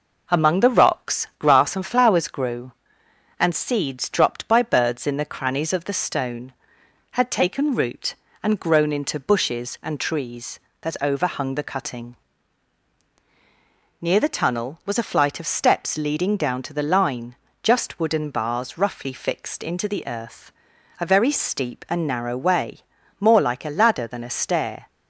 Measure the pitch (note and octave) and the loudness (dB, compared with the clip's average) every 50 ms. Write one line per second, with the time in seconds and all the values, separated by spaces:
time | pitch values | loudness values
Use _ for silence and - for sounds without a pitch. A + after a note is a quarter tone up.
0 | _ _ _ _ _ - F3+ D#3+ D#3 D#3 E3 F#3+ G#3+ C4 A#3+ F3+ B2+ - - _ | _ _ _ _ _ 0 2 4 4 4 4 6 4 4 6 8 6 6 6 _
1 | _ - - - - - _ _ - D3+ C#3 C3 C#3 - - F#3+ F#3 - - B3 | _ -8 -6 -6 -6 -10 _ _ 4 6 6 6 6 4 -2 -6 -6 0 2 4
2 | B3+ A#3 F#3+ E3+ - - - - C3 B2 A#2+ A#2+ B2 B2+ _ _ _ _ _ _ | 6 6 4 4 0 -2 -4 -4 -4 -2 -4 -6 -8 -12 _ _ _ _ _ _
3 | _ _ _ _ _ _ _ _ F3 F3 E3+ - - - B3+ A3 D#3+ C3+ C3 B2+ | _ _ _ _ _ _ _ _ 0 0 0 -4 -4 -2 0 0 0 -2 -4 -6
4 | - - - - D#3+ - - - - _ A3+ A#3+ A#3+ _ - B2+ B2 A#2+ B2 - | -8 -6 2 2 2 2 2 -8 -2 _ 2 2 2 _ 2 2 2 2 -2 -2
5 | - D3+ C#3 C#3 D3+ _ - - C#3 C3 C3+ C#3 D#3 D#3 - F3 - - G3 - | -4 -4 -2 -2 -4 _ -6 -4 -4 -2 -2 -2 -2 -2 -4 -4 -4 -6 -6 -6
6 | - - - D3+ C3 B2 A#2+ A#2 B2 C3 _ _ _ _ _ _ _ _ _ _ | -6 -4 -4 -4 -4 -4 -6 -8 -12 -14 _ _ _ _ _ _ _ _ _ _
7 | _ _ - - B3+ - - - F#3 F3+ - - D4 D4+ B3+ E3+ C3 A#2+ - - | _ _ -2 -2 -2 -2 0 0 0 0 0 -2 0 0 2 0 0 -2 -4 -6
8 | - - - _ _ _ _ _ - G#3 G#3+ G#3 - E3 D#3+ D#3 D3+ D3+ D3 C#3+ | -8 -8 -8 _ _ _ _ _ 0 0 0 0 2 4 4 4 4 2 0 -2
9 | C#3+ - - D3 - - G3+ F#3+ - - B2 A#2+ B2 A#2+ - - - D#3+ D#3 C3+ | -4 -4 -6 -6 2 2 2 2 2 -2 -4 -6 -6 -8 -12 -10 -6 -6 -4 -4
10 | - - E3+ D3+ C3 A#2+ A#2+ A#2+ A#2 - - - _ _ _ _ - E3 - - | -2 -2 -2 -2 -4 -4 -10 -12 -12 -12 -14 -16 _ _ _ _ -6 -6 -4 -2
11 | C#3 D3 C#3 C3+ F3+ E3+ - - C#3 C3+ C3+ C#3 C#3+ - - C3+ _ - - A#2+ | 0 0 0 0 -2 -2 -2 -4 -4 -2 -2 -4 -4 -4 -6 -6 _ -6 -10 -10
12 | A#2 A#2+ A#2+ _ _ _ _ _ _ _ _ _ _ _ _ _ _ _ _ _ | -12 -12 -16 _ _ _ _ _ _ _ _ _ _ _ _ _ _ _ _ _
13 | _ _ _ _ _ _ _ _ _ _ _ _ _ _ _ _ _ _ _ _ | _ _ _ _ _ _ _ _ _ _ _ _ _ _ _ _ _ _ _ _
14 | E3+ E3+ F3+ G#3+ B3 D4+ - - F3 C3 A#2+ A#2 A#2 C3 D#3+ _ _ G3 - - | 0 2 2 2 2 0 0 0 0 2 2 0 -4 -6 -8 _ _ -4 -4 -2
15 | - - - D#3+ C#3+ C#3+ - - E3 - - - - C4 - - - - - D#3 | -4 0 2 2 2 2 0 -6 -8 -6 -6 2 2 2 2 2 0 -8 -6 -4
16 | D3+ D3 D3 D3+ F3+ G3 G#3 F#3+ D#3 C3 B2+ B2+ C3 - C#3 D3 D3 D3 F3 G3 | -2 -2 -2 0 0 0 0 0 0 -2 -2 -4 -6 -6 -4 -4 0 2 2 2
17 | F#3+ D3 B2+ A#2+ A#2 A#2+ B2 _ _ _ _ _ - - A#3+ A#3+ - - - _ | 2 0 -2 -6 -8 -12 -14 _ _ _ _ _ 2 2 2 2 0 -10 -6 _
18 | E3 D3+ D#3+ D3+ D3+ D3 - A#2 A2 A#2 A#2+ B2 B2+ - - E3+ F#3+ G3+ - - | -2 -2 0 -2 -2 -2 -2 -2 -2 0 -2 -2 -4 -6 -2 -2 -2 -2 -2 -6
19 | - C3+ C3 - - - - _ - - - - - E3 F3 F3 - G3 G#3 F3+ | -8 -10 -8 -4 -4 -6 -6 _ -10 -14 -12 -8 -8 -6 -6 -4 -4 -4 -4 -4
20 | - - A#2+ A#2 A2+ A#2 - - - - _ _ _ _ _ _ _ _ _ - | -6 -6 -8 -8 -8 -12 -16 -20 -20 -20 _ _ _ _ _ _ _ _ _ -8
21 | E3+ E3 F#3+ G3 A3 C#4+ C#4+ - - - - - C3 B2 A#2 _ - - F3+ F3 | 2 4 4 4 4 2 0 -2 -4 -6 -4 -4 -4 -6 -6 _ -6 -4 -2 -2
22 | E3 D3 B2+ A#2+ A#2+ A#2+ B2 B2+ C#3 F3+ F#3 D#3 A#2 A#2 - - _ _ _ _ | 0 -2 -2 -2 -2 -4 -4 0 0 2 2 2 -2 -4 -10 -18 _ _ _ _
23 | _ _ _ _ G3 A3 A#3 G3+ D3 B2 B2 - - D3+ D3 E3+ A3 A#3 G#3+ - | _ _ _ _ 4 4 6 6 4 2 -2 -2 -6 -6 0 2 2 2 2 0
24 | A#2+ A2+ - A#2+ A#2+ B2 - - - - F3+ D#3+ C3 A2+ A2 A2 - _ _ _ | -4 -6 -6 -8 -8 -8 -6 -8 -2 -2 0 0 0 -2 -6 -10 -16 _ _ _
25 | _ | _